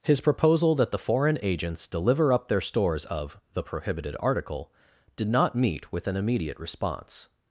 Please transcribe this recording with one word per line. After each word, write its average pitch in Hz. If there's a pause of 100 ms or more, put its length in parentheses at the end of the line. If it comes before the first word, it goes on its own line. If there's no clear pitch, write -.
His 147
proposal 160
that 131
the 101
foreign 143
agents 85
deliver 131
up 123
their 98
stores 90
of 73 (140)
"the 87
prohibited 80
article" 90 (440)
did 104
not 131
meet 113
with -
an 95
immediate 98
response. - (240)